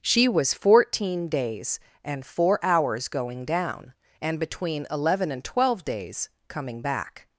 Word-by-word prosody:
She 245 +1 +6
was 140 - +3
fourteen 200 -5 +5
days 125 -9 -2 0.2
and 140 -2 -6
four 175 +8 +2
hours 155 -9 +2
going 125 -1 -5
down, 170 -5 -3 0.3
and 160 +1 -2
between 160 -2 -4
eleven 160 +4 +1
and 130 -2 -7
twelve 250 -7 +1
days 95 -9 -5 0.2
coming 125 -6 -7
back. 140 +2 -5
155 Hz, 140 wpm, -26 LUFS, 130-185 Hz, 0.3 s, She